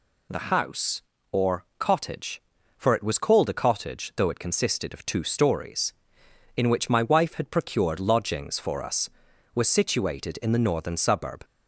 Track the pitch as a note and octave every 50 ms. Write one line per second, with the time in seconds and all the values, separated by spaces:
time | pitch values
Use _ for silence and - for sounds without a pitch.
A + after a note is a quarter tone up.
0 | _ _ _ _ _ _ - - - - F#3+ E3+ D#2+ C2+ - - - - - -
1 | _ _ _ _ _ _ - G2 F#2+ F#2 F2+ F2+ _ _ _ _ - - G3 D#3+
2 | - - - - - - - - _ _ _ _ _ _ _ _ - C3+ A#2 -
3 | - G#2+ G#2+ - - - A3 A3 D3+ G#2 F#2+ - - B2 A2 - - - C2 -
4 | - - _ - G2+ E2+ - - - F2 E2+ - - - - - - - - -
5 | - - - E2+ D#2 - - - D3 C#3 G#2+ C#2 - A#1+ A#1 - - - _ _
6 | _ _ _ _ - - - _ _ _ - - A#2+ A#2+ A#2 - - - B2+ A2+
7 | A#2 A2+ D3 D#3 E3+ D#3+ - - D3 _ - E3+ - - - A#2+ F#2+ E2 D#2+ F2
8 | F#2+ G2+ A2+ A#2 G#2 - F2 C#2+ C#2+ - - - - - D2 C#2 - - - -
9 | - - _ _ _ _ _ _ _ _ _ A#2+ A#2 - - G#3 G3+ - - B2
10 | G2 E2+ C#2+ C2+ - F2 D2+ - - A2 A2+ A#2+ A#2 G#2 E2+ D#2+ E2 F2 E2+ E2+
11 | - - G#2+ - - C2+ C#2 - - _ _ _ _